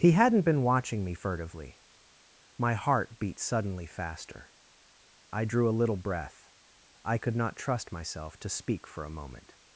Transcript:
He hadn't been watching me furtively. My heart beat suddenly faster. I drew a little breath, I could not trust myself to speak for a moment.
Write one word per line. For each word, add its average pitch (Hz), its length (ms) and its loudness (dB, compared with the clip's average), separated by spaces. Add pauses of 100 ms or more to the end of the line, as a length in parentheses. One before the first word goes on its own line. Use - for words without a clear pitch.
He 175 120 10
hadn't 226 280 6
been 151 220 4
watching 123 420 2
me 90 80 -4
furtively. 82 680 -6 (800)
My 120 160 2
heart 113 440 0
beat 101 200 -4
suddenly 98 480 -4
faster. - 680 -10 (800)
I 107 100 -2
drew 117 240 2
a 110 60 2
little 113 240 2
breath, 87 540 -6 (520)
I 117 140 0
could 113 180 -2
not 117 220 -2
trust - 340 -4
myself 82 500 -10
to - 60 -8
speak - 380 -4
for 80 200 -10
a 73 40 -10
moment. 71 460 -12 (200)